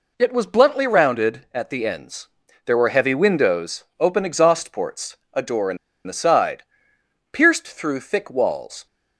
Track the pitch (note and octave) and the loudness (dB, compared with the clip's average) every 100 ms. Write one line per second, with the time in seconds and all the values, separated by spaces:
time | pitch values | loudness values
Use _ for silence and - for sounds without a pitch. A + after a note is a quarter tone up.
0 | _ _ A#3+ B3 F3+ G#3+ C#4+ C#4+ C4+ G#3 | _ _ -2 0 0 4 4 2 0 2
1 | C#3+ A#2+ A2 A#2+ _ B2 A2+ C3 A2 E2 | 2 2 -2 -2 _ -8 -8 -6 -6 -6
2 | B1+ - - _ _ _ - A#2+ A#2+ C3 | -12 -18 -18 _ _ _ -2 0 2 2
3 | C3 C3 G#3 E3+ G#2+ F2 E2+ - _ _ | 2 2 0 2 2 0 -6 -14 _ _
4 | F3 F#3+ F3+ D3 D#3+ E3 - - E2 - | -2 0 -4 2 2 2 -4 -8 -8 -8
5 | - - _ - B2 A#2 F#2+ F2+ _ _ | -16 -18 _ -8 -4 -4 -4 -6 _ _
6 | F#2 - E3 C#3+ E2+ - _ _ _ _ | -14 -4 2 2 0 -6 _ _ _ _
7 | _ _ _ - E4 D#4 - - D#3+ C3+ | _ _ _ 2 2 2 -8 -10 -6 -6
8 | - G3+ - C3 G#2 C#2+ A#1 - - _ | -4 -6 -4 -2 -2 -2 -12 -20 -20 _
9 | _ | _